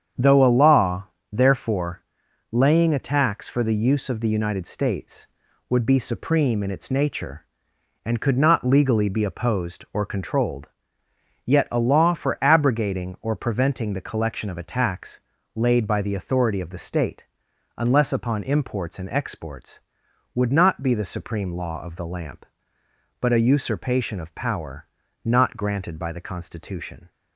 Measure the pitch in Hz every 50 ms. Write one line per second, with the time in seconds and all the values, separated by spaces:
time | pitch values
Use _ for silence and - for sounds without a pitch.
0 | _ _ _ - 123 139 139 139 135 127 120 123 143 156 151 123 98 90 90 92
1 | 98 _ _ _ _ _ - 107 127 131 135 - - - 107 92 87 85 87 -
2 | _ _ _ _ _ _ _ _ _ _ - 120 131 143 156 170 170 165 156 127
3 | - - 143 143 135 113 98 - - - - 123 117 110 110 104 110 123 143 139
4 | - - 120 110 117 110 107 107 110 107 104 98 87 - - - 143 127 98 76
5 | - - - - - _ _ _ _ _ _ _ _ _ 123 123 117 120 135 135
6 | - - 120 - - - 165 160 147 131 113 104 101 98 98 - - - 131 135
7 | 147 147 - - 92 67 67 - _ _ _ _ _ _ _ _ _ _ _ _
8 | _ 110 117 117 - 143 123 127 147 160 165 - - 127 131 143 143 131 120 107
9 | 104 101 95 107 104 98 - - - 123 110 95 87 85 - - - _ - 107
10 | 104 - - 98 90 - - 139 123 87 71 69 - _ _ _ _ _ _ _
11 | _ _ _ _ _ _ _ _ _ - 131 143 113 - - 120 117 120 139 156
12 | 165 175 170 - - 139 - - 135 139 160 160 143 139 117 117 107 101 95 92
13 | 90 92 90 _ - 113 110 - - 123 107 110 131 139 139 - 117 104 101 92
14 | - - - 110 113 113 - - - 104 87 85 82 - - 123 127 104 92 -
15 | - - - - _ _ _ _ _ _ _ 110 117 123 123 120 113 104 107 104
16 | 95 101 101 95 - - 135 131 123 113 101 95 87 85 92 - - - - 160
17 | 127 92 - - _ _ _ _ _ _ _ _ _ _ _ - 117 117 127 147
18 | 147 - 143 123 - 120 110 104 98 - 143 151 135 - - 101 87 85 - -
19 | 92 90 90 143 - - - _ - 78 71 64 - - - - _ _ _ _
20 | _ _ _ _ _ _ _ 123 123 120 135 156 175 190 - - 135 131 120 104
21 | 104 - - 104 - - 117 107 98 92 87 87 90 82 82 67 - 85 80 -
22 | 87 82 90 90 82 73 60 _ - _ _ _ _ _ _ _ _ _ _ _
23 | _ _ _ _ - 120 120 117 113 120 139 143 - - 110 92 - 127 123 131
24 | 120 - 107 92 82 - _ - 113 123 107 90 80 69 67 73 - _ _ _
25 | _ _ _ _ _ 113 120 123 127 - - - 101 104 101 98 92 90 80 80
26 | 87 82 80 85 - - 92 87 85 - - 82 - - 98 85 - - 69 -
27 | 87 - _ _ _ _ _